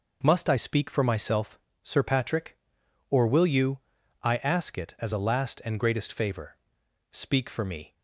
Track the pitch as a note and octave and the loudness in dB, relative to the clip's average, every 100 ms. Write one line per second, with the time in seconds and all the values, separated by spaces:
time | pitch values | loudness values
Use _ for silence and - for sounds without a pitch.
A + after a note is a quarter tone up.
0 | _ _ C#3 F3 - C3+ - C#3+ C#3+ - | _ _ 2 4 2 0 2 0 0 0
1 | B2+ A2 - A2 A2 - _ _ - C#3+ | 2 2 2 0 -2 -14 _ _ -2 0
2 | B2+ C3+ B2 D#3+ - _ _ _ _ _ | 2 0 0 -4 -4 _ _ _ _ _
3 | _ C3+ A#2 D3 F3+ C3+ C3 C3+ _ _ | _ 2 4 4 4 2 0 -2 _ _
4 | _ _ A#2 A#2+ C#3 F3 - - E2+ - | _ _ -2 0 0 -2 -2 -6 -10 -8
5 | A2 G2+ G#2 B2+ C3 - A2+ A2 A#2 A2 | -4 -2 0 -2 -4 -6 -6 -2 0 -2
6 | - - G#2+ F2+ D2+ _ _ _ _ _ | -6 -4 -4 -4 -12 _ _ _ _ _
7 | _ - - C3+ B2 - G2 D#2 - _ | _ -10 -2 -2 -2 -6 -6 -6 -12 _